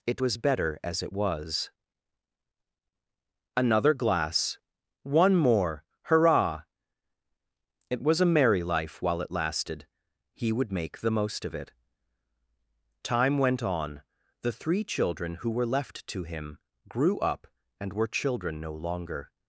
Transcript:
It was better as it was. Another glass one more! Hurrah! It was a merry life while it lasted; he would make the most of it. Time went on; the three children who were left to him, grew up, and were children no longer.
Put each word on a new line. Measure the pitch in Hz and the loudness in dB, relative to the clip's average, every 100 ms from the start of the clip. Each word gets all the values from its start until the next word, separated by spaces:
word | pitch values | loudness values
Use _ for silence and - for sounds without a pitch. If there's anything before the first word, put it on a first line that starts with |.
| - | -4
It | 113 | -2
was | 127 110 | -2 0
better | 143 127 82 76 | 0 2 0 -2
as | 87 87 | -6 -6
it | - | -6
was. | 98 101 80 80 - - _ _ _ _ _ _ _ _ _ _ _ _ _ _ _ _ _ _ - | -2 -2 -2 -4 -6 -6 _ _ _ _ _ _ _ _ _ _ _ _ _ _ _ _ _ _ 0
Another | 127 110 127 | 2 4 4
glass | 135 117 90 78 - - - _ _ _ _ | 2 2 2 0 -2 -4 -8 _ _ _ _
one | 139 147 190 | 0 4 6
more! | 185 135 110 87 78 _ _ | 6 4 4 2 -4 _ _
Hurrah! | - 160 165 139 90 78 - _ _ _ _ _ _ _ _ _ _ _ _ | 0 4 6 4 2 -4 -12 _ _ _ _ _ _ _ _ _ _ _ _
It | 120 | 0
was | 139 165 | 2 4
a | |
merry | 180 160 127 95 | 4 6 6 4
life | 87 82 80 - | 2 -2 -2 -2
while | 87 85 | -2 0
it | 85 | -2
lasted; | 87 78 - - 78 - _ _ _ _ | -2 -2 -4 -6 -8 -10 _ _ _ _
he | _ 117 | _ -2
would | 110 117 | 0 -2
make | 95 80 - | -2 -4 -4
the | 113 | -2
most | 110 104 - | 0 -2 -4
of | 82 | -8
it. | 73 71 _ _ _ _ _ _ _ _ _ _ _ _ _ | -8 -10 _ _ _ _ _ _ _ _ _ _ _ _ _
Time | - 120 131 143 | -2 2 2 2
went | 131 127 | 2 2
on; | 110 85 76 73 _ _ _ _ | 0 -2 -4 -8 _ _ _ _
the | 120 | -6
three | 113 160 190 | -4 -2 -2
children | 208 - 98 82 85 | -2 0 0 0 -6
who | 85 117 | -4 -4
were | 113 120 | -2 -2
left | 131 135 - - | -2 -4 -14 -10
to | 95 | -8
him, | 82 80 76 76 _ _ 98 | -6 -6 -8 -12 _ _ -8
grew | 117 160 202 | 0 0 2
up, | 82 73 - _ _ _ | -2 -2 -10 _ _ _
and | 98 | -6
were | 98 110 | -2 -2
children | - 139 120 90 78 | -2 -2 -2 -4 -6
no | 80 | -6
longer. | 78 82 90 85 76 73 _ | -6 -4 -4 -4 -8 -8 _